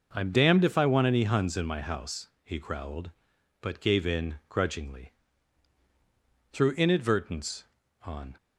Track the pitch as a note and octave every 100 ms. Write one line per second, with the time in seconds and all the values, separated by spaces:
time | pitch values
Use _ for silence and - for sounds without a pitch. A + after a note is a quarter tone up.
0 | _ - F#2+ G#2+ D3+ F3+ F3 - C#3+ C3
1 | B2+ B2 G#2+ A2+ F2+ F2+ E2 D2+ D#2 D2+
2 | A#1+ - - _ _ D#2+ - D2+ C#2+ D2+
3 | F2 _ _ _ _ _ G2 F2+ G#2+ G2+
4 | F2 E2 E2 D#2 _ - F#2 - C#2+ C2
5 | C2 _ _ _ _ _ _ _ _ _
6 | _ _ _ _ _ - C#3 C#3+ E3+ F3
7 | A#2 G#2 - D#2+ - - _ _ _ _
8 | - D2 C2+ C#2 _